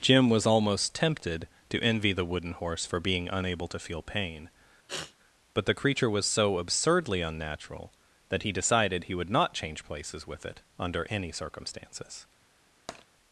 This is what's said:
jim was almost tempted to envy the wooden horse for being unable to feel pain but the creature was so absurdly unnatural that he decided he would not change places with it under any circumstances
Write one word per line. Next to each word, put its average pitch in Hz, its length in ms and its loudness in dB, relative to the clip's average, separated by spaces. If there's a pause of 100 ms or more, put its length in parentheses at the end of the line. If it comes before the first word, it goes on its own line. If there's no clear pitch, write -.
jim 131 300 8
was 110 160 4
almost 107 480 4
tempted 87 520 -2 (220)
to 104 100 0
envy 110 320 2
the 92 140 0
wooden 87 280 -4
horse 85 340 -4
for 90 120 -2
being 87 300 0
unable 90 380 -2
to - 100 -10
feel 82 240 -8
pain 82 480 -6 (1040)
but 104 140 0
the 110 80 2
creature 135 360 0
was 104 160 0
so 101 320 2
absurdly 98 640 0
unnatural 80 720 -6 (380)
that 92 140 0
he 110 80 0
decided 95 520 2
he 98 100 -4
would 87 140 -2
not 143 240 2
change 76 320 -8
places 78 420 -10
with 76 200 -12
it - 160 -10 (160)
under 87 320 -2
any 95 200 -2
circumstances - 960 -12 (1040)